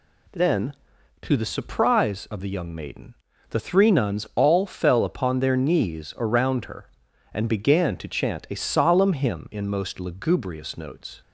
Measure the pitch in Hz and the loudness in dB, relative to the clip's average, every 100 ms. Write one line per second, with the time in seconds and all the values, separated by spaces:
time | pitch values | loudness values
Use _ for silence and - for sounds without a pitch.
0 | _ _ _ 170 175 104 123 - _ _ | _ _ _ 0 2 2 0 -6 _ _
1 | _ _ - 120 110 - - - 240 233 | _ _ -2 0 0 -4 -6 0 2 4
2 | 123 98 - 95 95 92 85 82 73 - | 2 -2 -8 -8 -4 -4 -6 -6 -8 -10
3 | - - _ _ _ 113 - 180 220 165 | -18 -20 _ _ _ -6 0 4 6 4
4 | 104 101 - - 143 175 196 - 156 120 | 2 -2 -4 2 4 2 0 0 2 4
5 | 98 - 127 127 131 127 135 170 98 80 | 2 0 -2 0 0 2 2 2 0 -4
6 | 78 - 113 120 131 131 - - - _ | -10 -6 0 2 2 -2 -4 -14 -16 _
7 | _ _ _ - 110 107 117 160 156 90 | _ _ _ -4 0 0 4 4 2 -2
8 | 92 - 123 82 - 101 - 160 147 180 | -6 -2 -2 -4 -8 -8 -2 2 4 4
9 | 196 147 135 80 - 104 101 101 95 - | 4 2 0 -2 -8 -6 -2 -2 -4 -6
10 | 90 92 156 170 98 78 76 - 73 60 | -8 -4 0 0 0 -8 -10 -10 -10 -12
11 | - - _ | -16 -20 _